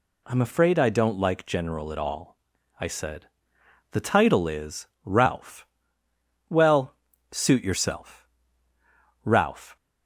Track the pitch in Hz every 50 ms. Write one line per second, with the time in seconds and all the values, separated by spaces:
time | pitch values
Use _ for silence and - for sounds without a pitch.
0 | _ _ _ _ _ - 123 127 123 - - - 170 175 180 170 139 117 101 120
1 | 113 113 101 95 95 92 92 - - - - 87 85 82 80 78 76 78 78 76
2 | 76 71 71 76 - - _ _ _ _ _ _ _ _ _ _ - 85 - -
3 | - 76 76 76 _ _ _ _ _ _ _ _ _ _ _ _ _ _ - 110
4 | - - - 202 220 233 160 101 85 80 78 76 76 76 78 - - _ _ _
5 | _ - 92 110 127 - - - - - - - - _ _ _ _ _ _ _
6 | _ _ _ _ _ _ _ _ _ _ 165 160 160 156 151 143 131 - _ _
7 | _ _ _ _ _ _ - - - - 139 120 - 95 87 - - - 69 82
8 | - - - _ _ _ _ _ _ _ _ _ _ _ _ _ _ _ _ _
9 | _ _ _ _ _ 107 110 104 82 69 - - - - - _ _ _ _ _
10 | _